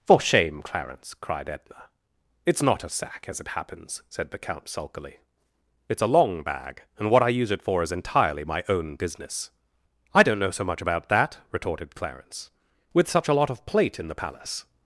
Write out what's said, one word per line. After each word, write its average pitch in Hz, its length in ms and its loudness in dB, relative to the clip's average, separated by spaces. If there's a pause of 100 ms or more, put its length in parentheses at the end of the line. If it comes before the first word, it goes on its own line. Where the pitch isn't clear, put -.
"For - 120 10
shame, 80 440 2
Clarence!" 67 500 -8
cried 71 340 -8
Edna. - 400 -14 (560)
"It's 170 200 0
not 123 200 2
a - 60 -12
sack, - 380 -8
as 92 120 -10
it 87 100 -12
happens," - 600 -10
said - 220 -8
the 101 80 -12
Count - 280 -8
sulkily. - 520 -12 (680)
"It's - 120 -2
a 110 80 2
long 120 320 4
bag 67 400 -8 (160)
and 107 140 0
what 123 100 8
I 120 80 2
use 123 220 0
it 98 100 -2
for 92 220 0
is 82 80 -4
entirely 87 520 0
my 78 240 -4
own 80 280 -2
business." - 560 -8 (600)
"I 202 120 8
don't 110 160 4
know 98 120 2
so - 120 -6
much 90 180 -2
about 85 280 -2
that," 113 280 4 (140)
retorted 85 420 -6
Clarence. - 560 -10 (460)
"With 170 120 4
such - 200 0
a 151 60 4
lot 143 180 2
of 123 160 -10
plate 202 320 0
in 82 80 -8
the 80 80 -8
Palace!" - 500 -10 (200)